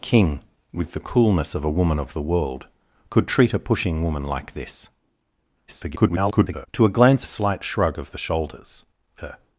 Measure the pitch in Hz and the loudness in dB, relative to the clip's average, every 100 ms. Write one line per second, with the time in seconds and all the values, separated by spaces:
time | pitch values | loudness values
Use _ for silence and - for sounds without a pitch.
0 | - 120 87 71 _ _ _ 87 82 - | 4 4 4 0 _ _ _ -6 -6 -6
1 | - 123 113 90 - 80 76 80 87 76 | -2 2 4 2 0 -2 -2 0 2 0
2 | 71 78 76 87 69 65 - _ _ _ | -4 -6 -2 -2 -2 -6 -14 _ _ _
3 | _ 117 - - 120 104 - 113 95 80 | _ 0 2 2 2 2 -2 -2 0 -2
4 | 82 73 71 67 - - 64 - - _ | -2 -2 -4 -6 -6 -12 -10 -10 -12 _
5 | _ _ _ _ _ _ - - 101 - | _ _ _ _ _ _ -18 -10 -10 0
6 | 101 90 101 104 95 - - - 110 113 | 2 2 0 2 0 -2 -10 2 2 6
7 | 127 135 - - 104 95 - - 85 73 | 6 6 0 0 0 -2 -4 0 0 0
8 | 69 - - 80 78 - - - _ _ | -10 -10 -4 -2 -2 -10 -16 -18 _ _
9 | _ - - - _ | _ -16 -16 -16 _